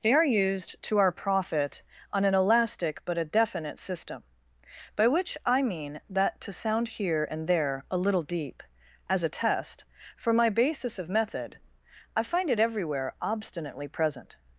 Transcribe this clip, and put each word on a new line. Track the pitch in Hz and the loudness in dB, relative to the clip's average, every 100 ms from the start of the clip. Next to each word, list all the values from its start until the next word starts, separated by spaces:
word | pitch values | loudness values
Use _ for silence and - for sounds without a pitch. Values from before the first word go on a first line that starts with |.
They | 220 | 4
are | 277 | 4
used, | 320 214 190 190 - - | 4 4 2 0 -4 -8
to | - 208 | 0 4
our | 190 | 4
profit, | - 202 190 180 156 143 - - - - | 2 0 0 2 0 0 -4 -14 -20 -4
on | 202 | 0
an | 196 | 4
elastic | 190 190 226 226 - 160 - | 4 6 4 4 0 -2 -2
but | - 170 | -4 -2
a | 156 | 0
definite | 214 220 175 156 - | 2 2 -2 -6 -6
system; | - 175 - 135 _ _ _ _ - - - | -6 -4 -6 -10 _ _ _ _ -20 -20 -10
by | - 226 | 0 2
which | 302 359 - | 2 -2 -4
I | - 262 | 0 0
mean | 262 170 147 147 _ | 0 -4 -6 -10 _
that | 190 196 - | 0 0 -2
to | - | -4
sound | 180 220 220 233 | -2 0 0 -2
here | - 190 156 151 | -2 0 0 0
and | 160 160 | -2 0
there | 175 143 135 - | 2 2 -4 -4
a | 180 | -2
little | 190 190 | 2 0
deep, | 151 175 147 - - _ - _ - | 0 -4 -6 -10 -20 _ -20 _ -2
as | 190 | 0
a | 165 | 0
test, | - 226 123 151 - - - - - | 0 0 0 -2 -8 -14 -20 -20 -4
for | 233 | 2
my | 226 233 | 4 4
basis | 202 269 302 240 - | 4 2 0 -2 -4
of | 165 | 0
method, | 208 214 127 117 - - _ _ - - - | 0 0 -4 -8 -12 -20 _ _ -20 -4 -4
I | |
find | 233 349 359 | 0 0 0
it | 214 | 2
everywhere | 226 226 165 139 131 - | 2 0 -4 -2 -4 -4
obstinately | 190 220 - 175 151 - 147 | -4 -4 -6 -8 -8 -8 -10
present. | - 156 135 - - _ | 0 0 -2 -14 -20 _